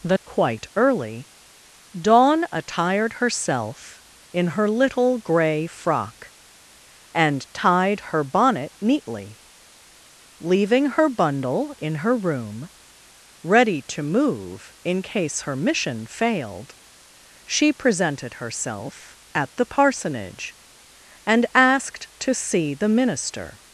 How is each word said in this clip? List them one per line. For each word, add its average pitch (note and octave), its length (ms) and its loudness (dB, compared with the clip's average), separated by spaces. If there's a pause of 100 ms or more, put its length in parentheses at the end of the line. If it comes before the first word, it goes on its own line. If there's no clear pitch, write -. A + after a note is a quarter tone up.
The F3+ 200 2
quite B2+ 500 -2
early, D#3 540 0 (720)
Dawn C4 500 6
attired F#3 640 -2
herself - 880 -4 (300)
in F3 160 0
her G#3 220 0
little B3+ 480 2
gray D#3+ 480 2
frock B2 640 -4 (840)
and D3+ 380 2
tied F#3+ 480 2
her D#3 240 -2
bonnet F3+ 560 0
neatly, A2+ 600 -4 (960)
leaving G3+ 500 2
her D#4 200 4
bundle E3 680 0
in D#3 180 -4
her G#3 200 0
room, C3 540 -6 (720)
ready G3 460 4
to - 140 -8
move C#3+ 720 -4 (120)
in F3+ 160 -2
case F3 400 -4
her C#3 140 -6
mission C3+ 500 -4
failed, C#3 720 -6 (680)
she - 260 2
presented E3 640 0
herself A2+ 840 -10 (160)
at D3 220 -2
the A#3+ 100 2
parsonage D#3 880 -2 (720)
and A3+ 280 4
asked C4 540 2 (120)
to C4 140 0
see D#3 400 -2
the G#3 140 -2
minister. G#3+ 720 -2 (140)